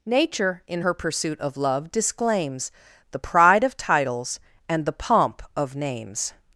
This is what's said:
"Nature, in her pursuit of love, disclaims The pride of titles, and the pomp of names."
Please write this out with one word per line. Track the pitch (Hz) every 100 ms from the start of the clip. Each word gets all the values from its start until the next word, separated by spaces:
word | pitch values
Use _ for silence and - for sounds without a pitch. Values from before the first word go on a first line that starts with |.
"Nature, | - 254 330 - 190 180
in | - 170
her | 180
pursuit | 170 165 - 165 151
of | 143 135
love, | 139 131 160
disclaims | 226 214 - 233 208 147 131 - _ - _ _
The | 135
pride | - 175 170 202
of | 254 -
titles, | - 156 127 120 123 - _ _ -
and | 160
the | 151
pomp | - - 220 135 98 - -
of | 139
names." | 139 143 120 110 107 - - _